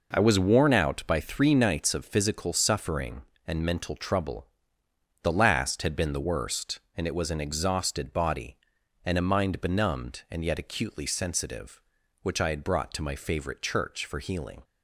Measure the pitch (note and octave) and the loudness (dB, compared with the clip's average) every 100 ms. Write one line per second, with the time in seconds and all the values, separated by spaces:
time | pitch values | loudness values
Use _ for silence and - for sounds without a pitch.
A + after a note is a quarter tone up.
0 | _ - A2 G2 F#2 A#2 D3 A#2 D2 - | _ 4 6 6 6 6 8 6 4 -2
1 | - D#2+ - - C#3+ C#3 A2+ D2+ - D2+ | 0 -2 -2 2 4 6 4 2 -2 -4
2 | - A2 G2+ - F2 - - G#2 - D2+ | 0 0 0 -2 -4 0 2 0 0 -4
3 | B1 A#1 - _ - D#2+ E2 F2 - D#2 | -4 -10 -16 _ -6 -2 0 -2 -4 -10
4 | - G2 C#2+ A1 - _ _ _ _ _ | -2 -2 -2 -10 -12 _ _ _ _ _
5 | _ _ E2+ E2+ A2+ C#2+ C2+ - F2 D2+ | _ _ 0 4 4 4 0 -2 -4 0
6 | D#2+ C#2+ F2 D#2+ A1 - - - _ - | -2 -2 -2 -4 -4 -6 -8 -12 _ -6
7 | E2+ D#2+ D#2+ D#2 D2 D2+ F#2+ F#2 - - | -4 -2 -2 -2 -4 -2 0 0 -2 -4
8 | C2 F2 E2 D2+ A#1+ - _ _ _ _ | -4 0 0 0 -6 -18 _ _ _ _
9 | F#2 F2 F2+ G2 G2 - E2+ F#2+ G#2+ C2+ | 0 0 2 2 0 -2 -2 0 0 -2
10 | A#1+ - _ E2+ E2 D#2 - - A2 - | -6 -12 _ -6 -4 -4 -6 -6 -6 -6
11 | C#3 - F2+ D#2+ C#2 A#1 G1+ - _ _ | -6 -4 -4 -4 -6 -10 -14 -20 _ _
12 | _ _ F#2+ - E2+ D2+ D2 F2 - - | _ _ -6 0 0 0 0 0 0 -6
13 | D2 C#2 - D#2+ C#2 - - A2 C#2 - | -4 -4 -2 -2 -4 -8 -2 -2 -2 -8
14 | - D2 - F#2 A#1 G1+ - _ | -8 -8 -4 -6 -6 -14 -20 _